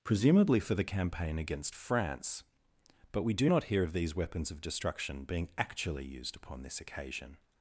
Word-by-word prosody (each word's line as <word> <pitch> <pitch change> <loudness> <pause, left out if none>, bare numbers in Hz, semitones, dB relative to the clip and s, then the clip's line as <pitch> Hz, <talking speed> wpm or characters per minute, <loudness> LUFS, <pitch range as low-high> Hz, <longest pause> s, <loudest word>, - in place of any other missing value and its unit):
presumably 130 - +7
for - - -1
the - - +2
campaign 85 -4 -2
against 75 -2 -4
France, - - -2 0.7
but - - 0
we 115 -1 +1
do 135 +9 +5
not 165 -2 +5
hear 100 -3 +2
of 80 -3 -3
these 85 -4 -1
weapons 85 -2 -3
of 75 -4 -12
destruction 70 -3 -3
being 85 +3 -4
actually 70 -2 -2
used 65 -2 -7
upon 65 - -13
this 65 - -7
occasion. 65 -2 -9
85 Hz, 175 wpm, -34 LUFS, 75-100 Hz, 0.7 s, presumably